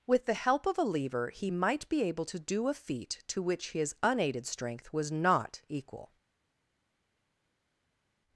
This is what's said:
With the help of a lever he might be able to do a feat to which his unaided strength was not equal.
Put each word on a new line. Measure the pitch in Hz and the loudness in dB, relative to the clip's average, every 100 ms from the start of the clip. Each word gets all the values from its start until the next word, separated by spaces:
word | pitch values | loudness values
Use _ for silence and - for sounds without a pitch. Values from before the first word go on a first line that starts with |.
| - | 4
With | 247 | 4
the | - | 4
help | 208 262 262 | 0 2 4
of | 381 370 | 2 2
a | |
lever | 269 160 135 127 120 | 2 2 0 0 -2
he | - 196 | -2 -2
might | 180 190 294 - | 2 2 0 -2
be | 311 | 0
able | 190 165 | 0 0
to | - 180 | -4 -6
do | 156 202 247 | -4 0 0
a | |
feat | 285 - 127 - - - | -2 -6 -6 -6 -12 -6
to | 196 | -2
which | 180 175 - | 0 -2 -4
his | 160 151 - | -2 -2 0
unaided | 220 254 151 127 123 | 0 2 0 -2 -6
strength | - 120 120 - | -6 -6 -8 -6
was | 156 151 | -4 -2
not | 156 180 160 107 - _ | 2 4 4 0 -12 _
equal. | 147 - - - _ _ _ _ _ _ _ _ _ _ _ _ _ _ _ _ _ _ _ _ _ _ | -8 -8 -16 -16 _ _ _ _ _ _ _ _ _ _ _ _ _ _ _ _ _ _ _ _ _ _